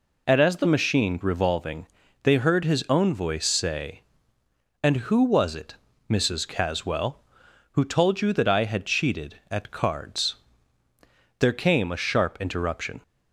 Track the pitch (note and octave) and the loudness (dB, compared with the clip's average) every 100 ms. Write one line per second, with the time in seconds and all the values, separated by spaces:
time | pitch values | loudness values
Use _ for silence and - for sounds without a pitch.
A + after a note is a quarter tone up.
0 | _ _ - C3 D#3+ F3+ F3+ D3 - C#3+ | _ _ 2 4 4 4 2 2 2 2
1 | G2+ F2+ G2 F2 F#2 F2 D#2+ D#2 - _ | 0 0 -2 2 2 0 -4 -10 -12 _
2 | _ _ C#3 C#3 C#3 F3 D#3+ C#3+ - C#3+ | _ _ 2 2 2 0 0 -2 2 2
3 | G3 G#2+ E2+ D#2 - - F2+ D2+ D2 - | 2 0 -4 -2 -2 -2 -2 -4 -8 -14
4 | _ _ _ _ _ _ _ _ D3 C3+ | _ _ _ _ _ _ _ _ 0 0
5 | A#2 A3+ B3+ F#3 F2+ D#2 - - _ _ | 0 2 4 4 2 -4 -14 -20 _ _
6 | _ G#2+ - E2 - - E2+ D#2+ F#2+ D#2 | _ 0 0 -4 -6 -4 -4 -4 -4 -2
7 | G#2 - _ _ - _ _ - C#3 D#3 | -4 -6 _ _ -20 _ _ -2 0 2
8 | F3+ F#3+ G#3 G3 G#2+ G2 G#2+ A2 F#2 - | 2 2 -2 0 2 2 0 -4 -4 -2
9 | D3 E2 D2 - _ G#2 - - - D2+ | -2 -2 -8 -16 _ -8 -8 -4 -2 -2
10 | - - - - _ _ _ _ _ _ | -10 -6 -6 -6 _ _ _ _ _ _
11 | _ _ _ _ B2 A#2+ F3+ D#3+ F2 F2 | _ _ _ _ 0 2 0 2 0 -4
12 | - A#2+ F2 - F#2+ F2+ F2 D#2+ - - | 0 0 0 -2 -6 -2 -4 -4 -10 -12
13 | _ _ _ | _ _ _